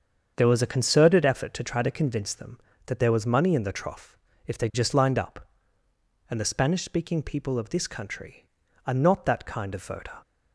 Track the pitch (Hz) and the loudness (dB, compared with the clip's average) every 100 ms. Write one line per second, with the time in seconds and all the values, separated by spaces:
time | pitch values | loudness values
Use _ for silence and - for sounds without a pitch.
0 | _ _ _ - 120 120 120 131 - 151 | _ _ _ 2 4 4 2 0 2 6
1 | 160 180 147 123 131 - 123 123 120 - | 8 6 4 0 -6 -8 -6 -2 -2 0
2 | 147 113 101 - - 117 _ _ - 123 | -2 -2 -6 -10 -14 -18 _ _ -8 0
3 | 117 113 113 123 185 151 98 - - - | 2 2 2 2 4 2 0 -6 -10 -12
4 | - _ _ _ - - 113 120 113 143 | -20 _ _ _ -10 -4 -2 0 0 2
5 | 135 123 92 - - _ _ _ _ _ | 2 0 -4 -14 -20 _ _ _ _ _
6 | _ _ _ 117 104 - 135 180 - 165 | _ _ _ -6 -4 0 0 0 -4 -6
7 | 165 165 - 147 135 127 110 175 - - | -4 -4 -4 -6 -4 -4 -4 -6 -6 -10
8 | 98 - - - _ _ _ _ - 127 | -12 -12 -14 -20 _ _ _ _ -4 2
9 | 160 190 - 117 - - 98 92 - 92 | 4 4 0 -2 -4 -8 -6 -8 -10 -12
10 | - - _ _ _ | -12 -18 _ _ _